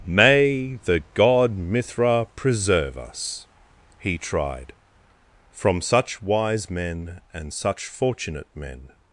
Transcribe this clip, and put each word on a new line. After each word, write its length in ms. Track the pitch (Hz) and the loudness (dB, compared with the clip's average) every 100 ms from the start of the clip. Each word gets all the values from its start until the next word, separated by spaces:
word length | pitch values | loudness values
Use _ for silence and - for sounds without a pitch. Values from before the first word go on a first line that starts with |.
May 720 | 90 92 120 143 143 135 131 127 | 0 4 6 6 4 2 -4 -6
the 180 | - 85 - | 0 0 0
god 440 | - 110 123 123 98 | 4 6 6 2 0
Mithra 680 | 87 113 120 - 120 117 113 | -2 -2 -2 0 2 2 -2
preserve 640 | - 135 113 98 87 69 64 | -2 -2 0 2 2 2 -8
us," 480 | 62 - - - - _ _ _ _ _ | -14 -12 -12 -12 -18 _ _ _ _ _
he 180 | 101 85 | -4 -4
tried," 560 | - 87 71 65 64 - _ _ _ _ _ _ _ | -4 -2 -2 -6 -14 -20 _ _ _ _ _ _ _
from 300 | - 104 90 | -2 0 0
such 400 | - 120 - - | 2 2 2 -8
wise 480 | 95 107 110 110 - | -2 0 0 -2 -4
men 520 | 87 87 82 85 87 _ | -6 -4 -6 -10 -14 _
and 200 | 82 78 | -12 -10
such 340 | - 101 - | -4 -4 -4
fortunate 600 | - - 131 117 - 73 - | -10 -4 -2 -2 -8 -10 -12
men 340 | 78 69 64 67 _ _ | -14 -14 -14 -20 _ _